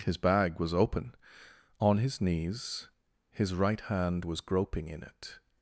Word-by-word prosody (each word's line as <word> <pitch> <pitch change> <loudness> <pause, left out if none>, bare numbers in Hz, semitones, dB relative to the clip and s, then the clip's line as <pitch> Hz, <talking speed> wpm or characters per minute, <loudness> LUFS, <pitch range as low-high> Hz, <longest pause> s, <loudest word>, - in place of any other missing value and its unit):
His 90 -3 0
bag 90 -1 +3
was 85 0 -1
open 115 +6 +1 0.6
on 105 0 +5
his 130 +1 -1
knees. 90 +5 -2 0.4
His 95 -3 -1
right 100 +4 +1
hand 90 -3 -1
was 85 -2 -5
groping 95 -4 -2
in 80 - -11
it. - - -15
95 Hz, 150 wpm, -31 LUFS, 85-105 Hz, 0.6 s, on